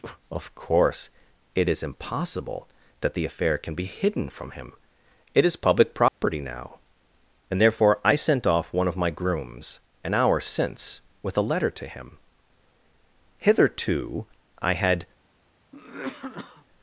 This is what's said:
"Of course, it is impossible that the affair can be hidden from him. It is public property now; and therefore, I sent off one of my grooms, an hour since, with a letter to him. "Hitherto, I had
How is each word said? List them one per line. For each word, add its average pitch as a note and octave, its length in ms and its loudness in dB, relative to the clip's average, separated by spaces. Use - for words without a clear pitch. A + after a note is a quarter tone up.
"Of - 240 -8
course, - 560 2
it F2 160 2
is D#2+ 140 0
impossible D2 840 -6
that E2+ 120 -2
the E2+ 120 -2
affair D#2 340 0
can E2 160 -8
be F#2 100 -4
hidden G2 440 -2
from - 220 -12
him. B1+ 220 -14
It C#3+ 100 6
is F3 100 2
public G2+ 380 4
property - 480 2
now; B1 380 -10
and F#2+ 100 2
therefore, G#2+ 420 4
I A2 100 4
sent D3 320 0
off E2+ 260 2
one F#2 140 0
of F2 100 -2
my F2 140 0
grooms, D2+ 720 -6
an F#2 100 -2
hour G#2+ 260 2
since, - 600 -4
with F#2+ 120 -4
a G#2+ 120 2
letter D#3 240 0
to - 160 -10
him. - 300 -16
"Hitherto, F2 880 2
I F2+ 140 0
had F2+ 340 0